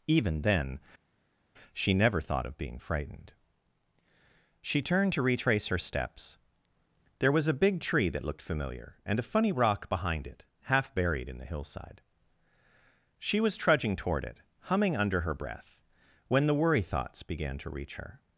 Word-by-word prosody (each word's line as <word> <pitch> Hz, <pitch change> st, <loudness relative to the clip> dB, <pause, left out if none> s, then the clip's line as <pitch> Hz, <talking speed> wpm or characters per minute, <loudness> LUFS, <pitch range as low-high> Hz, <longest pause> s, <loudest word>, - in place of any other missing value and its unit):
Even 105 Hz, -, +3 dB
then, 75 Hz, -9 st, +1 dB, 0.9 s
she 95 Hz, -, +2 dB
never 100 Hz, -4 st, +4 dB
thought 65 Hz, -5 st, -3 dB
of 60 Hz, -, -12 dB
being -, -, -8 dB
frightened. 75 Hz, -1 st, -7 dB, 1.3 s
She 145 Hz, -, +1 dB
turned 185 Hz, +6 st, +3 dB
to 140 Hz, -, +1 dB
retrace 125 Hz, -4 st, +3 dB
her 95 Hz, -, 0 dB
steps. 65 Hz, -7 st, -4 dB, 0.8 s
There 135 Hz, +1 st, +5 dB
was 160 Hz, 0 st, +3 dB
a 160 Hz, -, +4 dB
big 190 Hz, +4 st, +3 dB
tree -, -, +2 dB
that -, -, -5 dB
looked -, -, -6 dB
familiar, 65 Hz, -6 st, -7 dB
and 105 Hz, +4 st, -1 dB
a 125 Hz, -, -4 dB
funny 220 Hz, -2 st, +3 dB
rock 110 Hz, -, +2 dB
behind 90 Hz, -6 st, -2 dB
it, -, -, -16 dB, 0.2 s
half 135 Hz, +1 st, +2 dB
buried 80 Hz, -9 st, 0 dB
in 65 Hz, -2 st, -11 dB
the 65 Hz, -, -13 dB
hillside. 75 Hz, -2 st, -9 dB, 1.2 s
She 210 Hz, -, +1 dB
was 220 Hz, -2 st, +2 dB
trudging 125 Hz, -, +3 dB
toward -, -, -2 dB
it, -, -, -13 dB, 0.2 s
humming 190 Hz, -3 st, +2 dB
under 95 Hz, -4 st, +1 dB
her 80 Hz, -3 st, -2 dB
breath, 70 Hz, -, -11 dB, 0.5 s
when 135 Hz, +4 st, +4 dB
the 150 Hz, -, +4 dB
worry 160 Hz, -3 st, +4 dB
thoughts 75 Hz, -8 st, -5 dB
began 70 Hz, -2 st, -6 dB
to 80 Hz, -, -9 dB
reach 70 Hz, -3 st, -9 dB
her. -, -, -13 dB
105 Hz, 165 wpm, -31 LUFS, -, 1.3 s, There